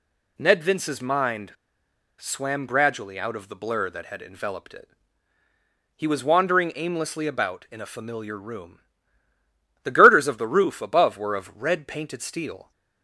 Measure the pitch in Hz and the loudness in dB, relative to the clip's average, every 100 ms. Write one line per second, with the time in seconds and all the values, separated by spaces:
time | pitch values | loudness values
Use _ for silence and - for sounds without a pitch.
0 | _ _ _ - 147 196 160 190 - 127 | _ _ _ 0 4 4 4 -2 -2 -6
1 | 127 139 127 110 98 - _ _ _ _ | -2 0 0 -2 -10 -18 _ _ _ _
2 | _ _ - - 139 143 131 127 143 120 | _ _ -10 -6 -4 -4 0 4 4 2
3 | 98 95 101 113 95 95 107 113 95 87 | -10 -6 -6 -6 -10 -10 -4 -2 -2 -6
4 | - 98 78 95 107 92 - - - _ | -12 -14 -14 -8 -8 -8 -12 -20 -20 _
5 | _ _ _ _ _ _ _ _ _ _ | _ _ _ _ _ _ _ _ _ _
6 | 156 143 127 170 185 180 170 - 170 170 | -2 0 4 4 6 2 2 -4 -4 -4
7 | 156 160 151 127 98 92 - 113 101 - | -4 -4 -4 -2 -2 -4 -14 -14 -12 -12
8 | 110 113 107 104 101 110 87 90 _ _ | -10 -10 -8 -10 -10 -12 -14 -20 _ _
9 | _ _ _ _ _ _ _ _ 135 127 | _ _ _ _ _ _ _ _ -4 8
10 | 220 180 139 113 113 170 185 - 104 156 | 8 8 2 -4 0 2 2 -2 0 4
11 | 147 101 104 101 95 101 139 175 143 151 | 4 2 -4 -4 -6 -6 -2 -2 -4 -10
12 | 151 - - 170 143 90 - _ _ _ | -10 -10 -10 -8 -8 -10 -18 _ _ _